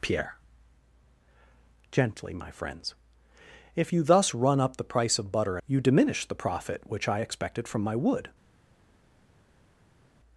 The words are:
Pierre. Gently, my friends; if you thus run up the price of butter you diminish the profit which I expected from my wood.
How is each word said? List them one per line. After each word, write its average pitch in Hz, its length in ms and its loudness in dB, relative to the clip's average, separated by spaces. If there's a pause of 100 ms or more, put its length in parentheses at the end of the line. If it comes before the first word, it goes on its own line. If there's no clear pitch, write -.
Pierre. - 340 -4 (1600)
Gently, 110 420 0
my 87 160 -10
friends; - 460 -10 (800)
if 170 180 -2
you 170 100 2
thus 175 320 6
run 135 280 4
up 131 160 0
the - 100 -8
price 120 320 0
of 98 140 -6
butter 101 240 0 (100)
you 135 140 2
diminish 160 440 4
the - 140 -8
profit - 480 -6
which 110 220 -4
I 104 100 0
expected - 480 -6
from 110 140 -4
my 110 160 -2
wood. 131 320 -2 (2000)